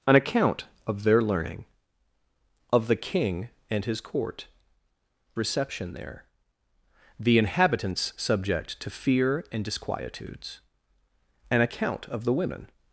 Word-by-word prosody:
An 135 - +10
account 200 - +4 0.2
of 105 -2 -3
their 110 +2 +7
learning. 90 -7 -2 1.1
Of 115 -2 +5
the 115 - +5
king 95 0 -2 0.2
and 105 -2 -1
his 110 -1 -2
court. - - -5 0.9
Reception - - -2
there. - - -12 0.9
The 115 +1 +6
inhabitants 110 - +2
subject 95 -5 -1
to - - -7
fear 130 +4 +1
and 110 -3 -4
disquietudes. 105 - -7 0.9
An 120 -1 +5
account 120 - -2
of 120 -1 -6
the 120 - +3
women. - - -3
110 Hz, 115 wpm, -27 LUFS, 100-120 Hz, 1.1 s, An